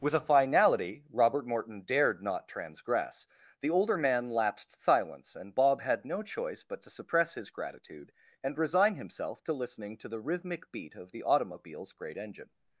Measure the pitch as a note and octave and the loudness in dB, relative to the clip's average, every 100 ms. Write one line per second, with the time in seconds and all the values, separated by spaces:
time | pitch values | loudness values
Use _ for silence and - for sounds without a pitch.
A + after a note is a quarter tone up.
0 | D3 D#3 - C#3+ C3+ D#3 G#3 A2+ F2+ C3 | 2 0 6 6 6 4 6 4 0 -6
1 | - A2+ A#2 B2 A#2+ A#2 A2 G#2 F#2 C3 | -8 4 4 4 -2 -2 -2 -10 -2 2
2 | C#3 F2+ G2+ F#2 - G2+ E2 D#2 - A#2 | 2 2 -2 -4 -6 -10 -8 -10 0 0
3 | C#2 - - _ - _ D3 F3 G#3 F#3 | 0 -8 -18 _ -20 _ 2 2 2 2
4 | C#3+ B2 B2 A2+ G#2+ - - - - C3+ | 2 2 0 2 2 0 -16 -2 4 4
5 | F2 C#2+ - E2 G2 A2 C#3 C#3 C3 A2+ | 4 -10 -14 -12 -4 4 4 4 0 -2
6 | A#2+ F#3 G#3 - E2 F#2 - G2 - - | 0 -6 -6 -4 -4 -6 -8 -10 -8 -12
7 | G#2+ E3 D#3+ - G2+ - D2+ - - D2+ | 0 0 2 -4 -10 -8 -8 -8 -14 -14
8 | - _ _ _ C3+ D3 D#3 F3+ G#3 E3 | -14 _ _ _ -6 -2 0 4 2 0
9 | G2+ - E2 A2+ - C#3+ B2 - G#2 A2 | -8 -6 -6 -6 -4 -2 -4 -6 -8 -8
10 | A#2 A2 A#2 F3 F3 F3 - A#2 D#2 G#2 | -8 -6 -4 -4 -4 -8 -8 -10 -10 -12
11 | F#2 A#2 - C#3+ G#2 F2+ E2 D2+ F#2+ - | -12 -6 2 2 2 -10 -12 -10 -12 -10
12 | D#2+ D#2+ G#2+ D#2 - _ _ _ | -10 -8 -10 -12 -18 _ _ _